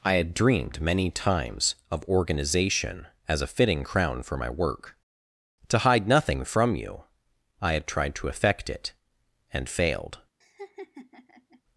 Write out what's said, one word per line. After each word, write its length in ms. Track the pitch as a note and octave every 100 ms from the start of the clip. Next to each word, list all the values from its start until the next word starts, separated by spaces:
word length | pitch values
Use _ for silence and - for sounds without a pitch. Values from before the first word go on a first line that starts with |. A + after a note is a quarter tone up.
I 100 | G2
had 200 | F#2 E2
dreamed 480 | E2+ A#2+ G#2+ A#1 -
many 300 | D#2+ F#2 F#2
times 640 | - - F2+ A#1+ G2 - - _
of 120 | D#2 -
organization 960 | F#2 E2 D2 C#2+ F2+ G2 - - F2+ - _ -
as 160 | D#2
a 40 | C#2
fitting 360 | - A#2+ D2+
crown 400 | C2 G2 E2 B1
for 120 | -
my 140 | C#2+ A#1+
work. 460 | C#2 E2 - - _ _ _ _ _ _ _ -
To 100 | A2+
hide 300 | C3 A#2+ G2
nothing 360 | C#3+ - C3+
from 320 | B2+ A2 A#2+
you, 280 | D#2+ G#1+ F#2 - _ _ _ _ _
I 120 | F#2
had 120 | D#2
tried 300 | - - C#2
to 120 | - C#2+
effect 400 | - G#2 - -
it, 260 | - - _ _ _ _ _ _
and 160 | - C2
failed. 520 | - E2+ G#1+ G1+ - _ _ _ _ G4 - F#4+ D4 B3+ - _ - _ C4+ _